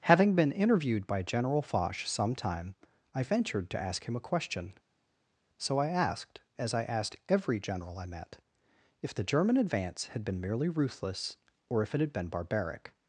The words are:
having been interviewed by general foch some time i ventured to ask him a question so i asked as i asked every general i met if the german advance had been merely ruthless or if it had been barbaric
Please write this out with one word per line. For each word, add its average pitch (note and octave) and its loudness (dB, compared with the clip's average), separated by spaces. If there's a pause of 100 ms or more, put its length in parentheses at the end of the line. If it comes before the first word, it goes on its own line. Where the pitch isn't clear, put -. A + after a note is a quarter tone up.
having F#3+ 8
been D#3+ 4
interviewed D#3 2
by G2+ 0
general B2+ 0
foch - -2
some G#2+ 0
time F2 -4 (400)
i C3+ -2
ventured B2+ 0
to - -4
ask F#2 -4
him A#2+ -4
a B2 -4
question F#2 -4 (840)
so C#3 0
i C#3+ 0
asked E3+ -2 (180)
as A#2+ -2
i A2+ -2
asked A2 -4 (120)
every F#3 2
general F2+ -6
i F2+ -8
met F2 -12 (640)
if - -6
the G#2+ -2
german G3 2
advance G#2 -2
had A2 -6
been F#2+ -2
merely A2+ 0
ruthless C3 -4 (320)
or A2+ 4
if - 0
it C#3+ 2
had D3+ 0
been F2 -2
barbaric E2+ -4 (160)